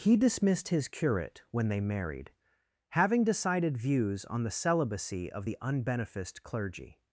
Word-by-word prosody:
He 220 +4 +7
dismissed 205 -6 +3
his 155 -7 +1
curate - - -2
when 115 -2 0
they 100 -1 0
married, 95 -10 -4 0.6
having 205 +8 +5
decided 180 - +2
views 115 -6 0
on 120 +1 -3
the 115 - -2
celibacy 105 - 0
of 105 0 -8
the 110 -1 -5
unbeneficed 120 -7 -3
clergy. 100 -6 -7
120 Hz, 145 wpm, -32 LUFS, 100-170 Hz, 0.6 s, He